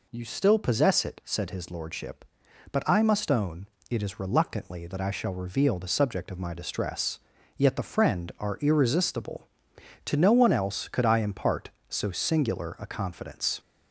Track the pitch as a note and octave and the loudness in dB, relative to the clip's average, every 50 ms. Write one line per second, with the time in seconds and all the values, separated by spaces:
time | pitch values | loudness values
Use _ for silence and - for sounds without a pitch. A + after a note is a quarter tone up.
0 | _ _ - A#2+ A#2 - - - - G3 G#3+ G#3+ - - A2+ A2 C#3+ F#3+ - - | _ _ -10 -10 -8 -8 -6 2 4 4 4 4 4 0 2 4 4 4 4 2
1 | - E2 - - _ - - - G2+ F2+ G2 F#2 E2+ - F2 E2+ D#2+ D#2+ D#2 - | -2 -2 -8 -8 _ -6 -4 -4 -4 -4 -4 -8 -6 -6 -8 -8 -6 -6 -8 -8
2 | - B1+ - _ - _ _ _ _ _ _ - - - - C#3 - - E3+ G#3 | -8 -10 -10 _ -18 _ _ _ _ _ _ -20 -20 -4 -4 -2 2 2 2 4
3 | A3 A3 G#3+ - - - C#3+ A2+ G#2 F2 E2 F2 G2 _ _ _ _ _ A#2+ A2 | 4 4 2 0 2 2 2 2 2 -2 -6 -10 -12 _ _ _ _ _ -2 -2
4 | G#2 G2 - - F#2+ F#2 G#2 D3+ D#3+ - - G#2 - - F#2 F2 E2+ E2+ F2+ F#2 | -2 -2 -4 -4 -4 0 2 0 0 0 -4 -8 -6 -6 -10 -8 -8 -8 -6 -4
5 | F#2+ G2+ G2+ - - G2+ F2+ F2+ F2+ F2+ F#2 C3+ C#3+ C3+ G2 F2+ F2+ F#2 - - | -2 -2 -4 -2 -4 -4 -4 -4 -6 -4 0 2 2 2 2 0 -4 -6 0 0
6 | C#3+ B2 - F2+ - - F#2 F2 F2+ E2+ E2+ E2 E2+ - - - - - - - | 0 0 0 -6 -6 -6 -6 -6 -4 -6 -6 -6 -10 -8 -4 -4 -4 -4 -4 -4
7 | - - - - _ _ _ _ _ _ _ - C#3 C3+ - - A#2 - - - | -6 -6 -8 -10 _ _ _ _ _ _ _ 2 2 2 2 0 -6 -4 0 2
8 | A3 - G2+ F2+ E2+ E2 - _ G#2 G#2 G2 - D3 D3 D#3 D3+ C3+ A#2 B2+ F3 | 2 2 2 0 -4 -8 -8 _ -4 -4 -2 0 0 2 4 4 4 4 2 0
9 | F3+ - - B2 - - - - - _ _ _ _ _ _ - - - - _ | -2 -2 -4 -6 -6 -6 -10 -10 -12 _ _ _ _ _ _ -20 -20 -20 -20 _
10 | _ - - C#3+ E3 G3 A#3 B3 B3 A3 D#3 G#2+ G2 G2 - - - - - - | _ -2 2 4 6 6 8 6 6 6 4 2 0 -2 -4 -6 -8 -4 -2 2
11 | A#2 A2+ A2+ A2+ A2 G#2 G2 - - A#2 E2+ D#2 _ - _ _ _ _ - - | 4 4 4 4 2 0 -4 0 0 0 0 0 _ -12 _ _ _ _ -6 -4
12 | - G2+ F2+ - - - E3 D#3+ C#3 A2 F#2 F2+ F2 E2 D#2 - - - - - | -4 -4 -4 -4 -2 0 2 2 2 0 -2 -2 -4 -8 -6 -8 -10 -10 -4 -4
13 | G2 F2+ E2+ - - D2+ - _ - - - - _ _ _ _ _ _ | -4 -4 -4 -8 -12 -12 -8 _ -6 -6 -6 -6 _ _ _ _ _ _